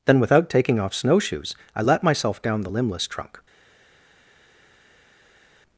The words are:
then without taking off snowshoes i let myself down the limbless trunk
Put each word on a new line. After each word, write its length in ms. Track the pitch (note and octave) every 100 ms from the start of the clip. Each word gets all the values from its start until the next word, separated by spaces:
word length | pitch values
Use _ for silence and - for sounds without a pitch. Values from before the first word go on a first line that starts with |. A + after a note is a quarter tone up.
| -
then 120 | C3+
without 300 | A2+ D3 E3+
taking 300 | B2+ B2+ A2+
off 160 | G2
snowshoes 600 | - B2 F#3 - D2 D2+ - _
i 80 | -
let 200 | A2+ D#3
myself 380 | F3 C#3+ A2+ G2
down 240 | A#2 G#2+
the 60 | F#2+
limbless 400 | G#2 B2 F2 -
trunk 320 | - - - _ _ _ _ _ _ _ _ _ _ _ _ _ _ _ _ _ _ _ _ _ _ _